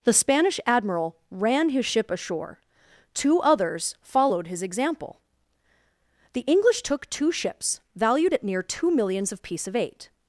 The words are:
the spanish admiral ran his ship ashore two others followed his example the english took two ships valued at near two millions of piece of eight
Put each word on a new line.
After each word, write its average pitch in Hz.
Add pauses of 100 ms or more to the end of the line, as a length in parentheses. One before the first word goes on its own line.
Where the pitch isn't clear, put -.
the 233
spanish 311
admiral 190 (120)
ran 240
his 262
ship 220
ashore - (540)
two 311
others 175
followed 220
his 175
example 233 (1120)
the -
english 415
took -
two 302
ships - (140)
valued 269
at 277
near 185
two -
millions 196
of 196
piece -
of 190
eight - (180)